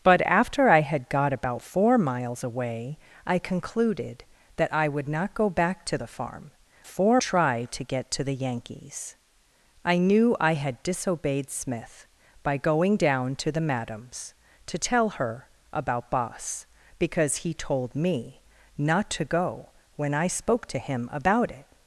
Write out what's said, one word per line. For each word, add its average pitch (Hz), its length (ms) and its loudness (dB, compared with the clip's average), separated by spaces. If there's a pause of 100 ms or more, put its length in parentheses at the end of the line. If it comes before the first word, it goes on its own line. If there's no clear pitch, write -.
But 180 200 8
after 233 460 4
I 160 120 8
had 147 280 -4
got 139 240 2
about 123 280 -4
four 226 360 4
miles 123 460 0
away, 120 540 -6 (280)
I 180 120 0
concluded 175 880 -2 (320)
that - 180 0
I 156 140 2
would 143 200 -2
not 156 280 -4
go 214 140 2
back 175 380 0
to 151 100 -2
the 120 120 -6
farm, - 440 -10 (340)
four 226 360 4
try 135 500 2
to - 140 -10
get 127 280 -4
to 147 120 -2
the 139 100 0
Yankees. 131 840 -8 (680)
I 175 140 2
knew 208 420 4
I 160 140 2
had 139 280 -4
disobeyed 147 680 -2
Smith - 560 -8 (360)
by 143 140 0
going 165 400 2
down 135 400 0
to - 160 -4
the 160 80 -2
madam's 120 760 -6 (320)
to - 120 -6
tell 226 320 2
her 123 380 -4 (240)
about 127 380 -4
Boss, - 560 -4 (320)
because 156 400 0
he 165 160 -4
told 127 400 -4
me 160 460 -2 (360)
not 160 340 0
to - 140 -4
go 156 460 -2 (260)
when 143 180 -2
I 156 120 0
spoke 226 420 0
to 135 100 -6
him 123 340 -4
about 185 380 0
it. 135 180 -18 (180)